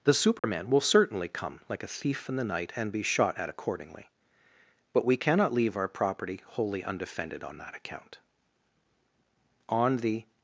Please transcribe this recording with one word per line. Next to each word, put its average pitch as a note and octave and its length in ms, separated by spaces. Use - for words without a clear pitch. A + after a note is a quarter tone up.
The C#3+ 100
Superman A2 560
will C#3 120
certainly A2+ 460
come - 320
like - 140
a G2+ 100
thief - 340
in C3 80
the C3 80
night, F2 320
and A2 160
be G#2 120
shot - 360
at D#2+ 120
accordingly; E2 580
but A2 100
we B2+ 140
cannot D#3+ 340
leave A2+ 240
our F#2+ 140
property F#2+ 560
wholly G2+ 360
undefended F2 600
on C#2+ 140
that - 180
account. - 420
On B2 300
the A2+ 260